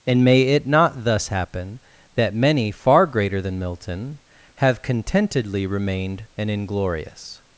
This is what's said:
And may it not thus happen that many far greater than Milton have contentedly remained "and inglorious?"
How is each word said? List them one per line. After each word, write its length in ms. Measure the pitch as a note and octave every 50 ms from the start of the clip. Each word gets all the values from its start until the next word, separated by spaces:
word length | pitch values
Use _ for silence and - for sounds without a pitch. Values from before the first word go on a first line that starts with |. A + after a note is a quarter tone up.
| _
And 180 | B2+ B2 B2 B2
may 160 | B2+ B2+ C3
it 240 | C3 C3 C#3 D3+ -
not 380 | C3 D3 D#3 E3+ D3 - C3 G#2+
thus 240 | A#2 A2 G#2 -
happen 520 | - G2+ F#2+ F2+ - - F#2 F2+ F#2+ G#2+ B2+ _ _ _ _ _ _ _
that 180 | - A#2 G2+ G2
many 380 | A2+ B2 D3 D#3 C3+ A2+ G#2+
far 340 | G2 - - B2+ C#3 E3 F#3+
greater 340 | D#3+ A#2 A2 G2+ G2 G2 G2
than 200 | F#2 F#2+ F#2 F#2
Milton 580 | F2+ F2+ F2 - - - F2 F#2 A#2 C#3 D3+ - _ _ _ _ - _ _
have 260 | - C#3 C3 B2 -
contentedly 840 | - - B2+ A2+ G#2+ - - G3 G#3+ G#3 - C#3 A2+ G#2 G2 G2+ G2
remained 600 | F#2 G2 G2 G2+ G2 F#2+ F#2+ F#2+ F#2+ F#2+ F#2+ A2 - _
"and 140 | - G#2+ G#2+
inglorious?" 880 | G#2 G2+ G2+ F#2 G2+ G2+ G2 F#2 E2+ D#2 D2+ - - - - - - - _ _ _